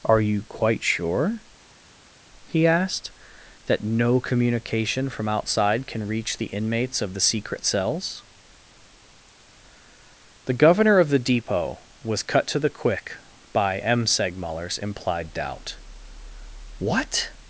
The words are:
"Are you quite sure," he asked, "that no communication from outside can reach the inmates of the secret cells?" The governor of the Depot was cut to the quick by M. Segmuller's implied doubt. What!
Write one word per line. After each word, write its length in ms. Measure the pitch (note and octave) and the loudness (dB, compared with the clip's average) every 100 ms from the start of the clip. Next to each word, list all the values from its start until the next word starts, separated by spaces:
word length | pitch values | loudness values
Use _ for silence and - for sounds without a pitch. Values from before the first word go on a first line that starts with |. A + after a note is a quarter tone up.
"Are 160 | - A2 | 4 4
you 220 | G#2+ G#2 - | 4 0 -4
quite 340 | - A2+ A2 | -2 0 2
sure," 580 | - - E2+ F#2+ E3+ A3+ - - - - - - - - - - - | 0 0 0 0 0 -2 -10 -20 -20 -20 -20 -20 -20 -20 -20 -20 -2
he 200 | D#3+ E3 | 2 4
asked, 440 | E3 F#3 - - - - - - - - | 4 0 -6 -10 -20 -20 -20 -20 -14 -2
"that 180 | - | 0
no 360 | G#2+ A2+ A#2+ B2+ | 2 2 4 2
communication 880 | - B2 A#2+ A#2+ - A2+ A2 - C3+ | 2 2 2 0 -2 -2 -2 -2 -4
from 180 | - G#2+ | -4 -2
outside 580 | G#2+ - - G#2 A#2 C3 | -2 0 2 2 2 -2
can 180 | - G#2 | -6 -2
reach 320 | A2 A2+ - | -4 -4 -6
the 80 | A2 | -4
inmates 560 | G#2 A2 A2+ B2 - | -2 -2 0 -2 -2
of 120 | G2+ | -4
the 60 | F#2+ | 0
secret 460 | - A2 - - - | 0 0 -6 -6 -2
cells?" 580 | G2+ G2 D#3+ - - - - - - - - - - - - - - - - - - - - - - - - - | 0 0 -4 -6 -12 -18 -20 -20 -20 -20 -20 -20 -20 -20 -20 -20 -20 -20 -20 -20 -20 -20 -20 -20 -20 -20 -12 -6
The 80 | |
governor 460 | B2 D3+ F3+ G#3+ G3 | 6 6 8 6 6
of 100 | D#3 | 6
the 80 | C#3 | 4
Depot 600 | A#2+ A#2+ - F#2 C#2 - - - | 4 2 2 -2 -2 -8 -16 -10
was 180 | A2+ G#2+ | -4 -2
cut 260 | - - - | 2 0 2
to 120 | D3 | 0
the 100 | D3 | -2
quick 420 | - B2 G2 - - - - - | 0 0 0 -6 -16 -18 -20 -4
by 280 | A2+ G2 F#2+ | 0 0 0
M. 280 | G#2+ A#2+ A2+ | 0 2 2
Segmuller's 720 | - F#2+ F#2 E2+ D#2+ F2 - | 0 -2 -2 -6 -6 -6 -6
implied 560 | G#2 G2+ - F2 D#2+ | -6 -4 -4 -4 -4
doubt. 400 | E2 C#2 C2+ - - - - - - - - - - - - | -6 -6 -8 -12 -14 -18 -18 -18 -16 -16 -16 -16 -16 -16 -6
What! 520 | G2 A3+ D4 - - - | -2 -2 -2 -6 -6 -12